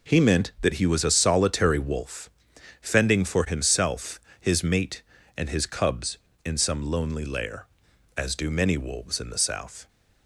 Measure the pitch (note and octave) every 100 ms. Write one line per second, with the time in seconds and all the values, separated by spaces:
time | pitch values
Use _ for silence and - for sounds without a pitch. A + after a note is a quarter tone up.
0 | - C#3+ C3 F2 - - F2+ D#2+ F2 E2
1 | D#2 - G2 F2+ G2 - F2 D2 C#2 C2
2 | B1 - - _ _ - - - - A2
3 | A2 G#2 F2+ F#2 D#2+ D#2+ C#2 - F2 -
4 | - - _ - - F2 E2+ F#2 F#2 -
5 | _ - _ - D#2 E2 - - E2+ B1+
6 | - - _ _ E2+ D2+ - D2+ C#2+ E2
7 | D#2+ D#2 C#2+ C2 A1 - - _ _ _
8 | _ - C2 - D#2 D#2 F#2 D#2 B1+ B1
9 | - - A#1 - - G1+ - - - _
10 | _ _